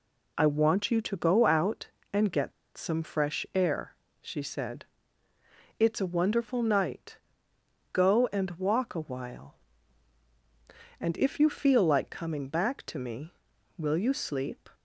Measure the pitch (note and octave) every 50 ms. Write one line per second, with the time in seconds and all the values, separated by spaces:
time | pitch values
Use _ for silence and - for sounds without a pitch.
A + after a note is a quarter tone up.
0 | _ _ _ _ _ _ _ - D#3 D3+ D3 D3 D3+ D3+ E3+ G3+ - - A3+ A3+
1 | A3 - G3 E3 - E3 F3+ A3+ A#3+ E3 D#3+ D#3 E3 G3+ - _ - - _ _
2 | _ _ - G3+ G#3+ G3 - D3 C3+ - _ _ _ _ _ - - - D#3+ E3
3 | D#3 - - D#3 D3 D3 - - - _ - F#3+ F#3 E3+ C#3+ - - - _ _
4 | _ _ _ _ - - - D3+ C#3 - - D3+ B2+ A2 B2 D3 - _ _ _
5 | _ _ _ _ _ _ _ _ _ _ - - - _ _ _ A3 A3+ A3 -
6 | G3+ F3+ E3+ E3+ F3 G3+ A3 A#3 A3+ - - B3 A#3 A3 G#3+ G3+ F#3 D3 - -
7 | _ - - _ _ _ _ _ _ _ _ _ _ _ _ _ _ _ - F#3
8 | F3+ F#3+ G3+ A#3 B3+ A3+ - G3+ F#3+ F#3 E3+ F3 F#3 F#3+ G#3+ B3+ A#3+ _ - E3+
9 | D#3 - B2+ B2+ B2+ B2 B2 B2 C3+ C#3+ - _ _ _ _ _ _ _ _ _
10 | _ _ _ _ _ _ _ _ _ _ _ _ _ - - - - - - _
11 | - E3+ D#3+ - - - - - D4 D4+ - - - C#4 C4 A#3+ F#3+ D#3+ D3 C3+
12 | - - - - E3+ E3 D#3+ D3 C#3 C3+ C#3 E3 F#3 A#3 C#4 - - - - D3
13 | B2+ B2 A2+ B2 D3+ E3+ _ _ _ _ _ _ _ _ _ - D3+ D3 D3+ E3+
14 | G3+ B3 C4+ - - - D3 C3 C3+ - - _ _ - _ _